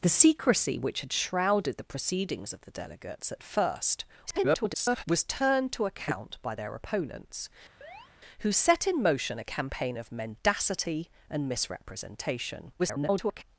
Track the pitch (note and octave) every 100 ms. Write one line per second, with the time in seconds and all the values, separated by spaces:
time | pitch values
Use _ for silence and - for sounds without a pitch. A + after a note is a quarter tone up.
0 | - - D#4+ D#4 - G#3 - - B2+ -
1 | C3 - - F3+ F#3 G#3 D3 A2+ - C3+
2 | - F#3 F#3+ B2 G2 G2 - - F3 -
3 | A2+ C#2+ - - - - D#3 - - -
4 | - - - F4 F#4+ - G3 - - A#3+
5 | - E3+ - - C4+ C4+ C4 - G3+ -
6 | - - G#2+ - A#2 A2 G#2+ A2 - G#3
7 | C#3 - - - - - - - C#5+ G5+
8 | A#5+ - - - G#3+ G3 - E4+ G4+ E4+
9 | F#3+ C#3 - A#2 - - C3+ - B2+ A#2+
10 | A2+ A#2 A2+ A2 G#3 G3+ - F#3 - D#3
11 | E3+ - - D3 C#3 B2 - F2+ - G2
12 | - G#2 - B2 - G#2+ E2 - F3+ C#3
13 | D3 G3 A3 - -